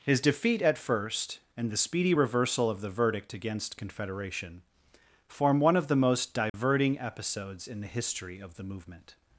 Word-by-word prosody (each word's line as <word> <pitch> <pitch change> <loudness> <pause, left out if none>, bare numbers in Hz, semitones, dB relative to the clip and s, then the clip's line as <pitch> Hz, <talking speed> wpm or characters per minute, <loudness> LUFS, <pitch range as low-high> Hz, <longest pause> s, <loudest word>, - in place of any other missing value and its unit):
His 140 -3 +3
defeat 210 - +2
at 155 -2 +4
first 110 0 -2 0.2
and 120 -1 -3
the 105 - -6
speedy 175 - +3
reversal 125 -5 +3
of 100 -3 -5
the 105 -1 -7
verdict 105 0 -1
against 105 +1 -6
Confederation 95 -3 -8 0.7
form 145 0 +3
one 165 +4 +6
of 170 -5 +2
the 145 - +2
most 125 -1 +3
diverting 130 +5 +1
episodes 100 -6 -6
in 110 -5 -10
the 100 - -9
history 95 -6 -5
of 95 -3 -16
the - - -13
movement. 90 -3 -14
115 Hz, 165 wpm, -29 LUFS, 100-135 Hz, 0.7 s, one